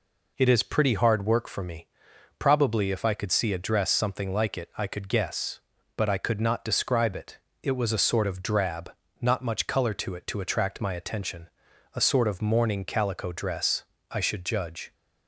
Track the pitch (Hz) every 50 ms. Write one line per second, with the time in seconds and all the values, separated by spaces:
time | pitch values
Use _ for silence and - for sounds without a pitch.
0 | _ _ _ _ _ _ _ - 131 123 123 110 - _ - - 147 135 110 90
1 | 117 117 110 104 98 104 113 117 - - - - 92 90 82 82 - _ _ _
2 | _ - - - - _ _ _ - 139 147 147 147 117 110 110 101 98 95 -
3 | - 113 104 - - 92 - - - 107 98 90 90 - 110 104 92 - - -
4 | 110 101 - - 98 95 95 104 110 104 - - - _ _ - 104 95 - 104
5 | 98 98 - 110 95 - - - - - - - _ _ _ _ _ _ _ -
6 | 110 101 98 95 - - 113 101 113 113 117 - _ 110 104 - - - 127 117
7 | 117 110 95 87 - - - _ _ _ _ _ - 139 131 127 123 107 110 101
8 | - - - 113 107 98 90 92 87 - 107 104 98 87 82 85 85 - - _
9 | _ _ _ _ 120 123 123 127 131 123 113 - - - - 135 127 113 104 -
10 | - - 90 87 _ - - 104 92 - - 117 101 95 - - 104 98 92 87
11 | - - - 107 95 - - 85 82 - _ _ _ _ _ _ _ _ _ -
12 | - - - 131 117 107 98 - 107 107 110 117 117 113 104 98 92 - - 110
13 | 107 98 92 - - 90 87 - - 95 85 82 - - - - - _ _ _
14 | _ _ - 107 - - - 95 90 - 113 101 90 82 82 - - - _ _
15 | _ _ _ _ _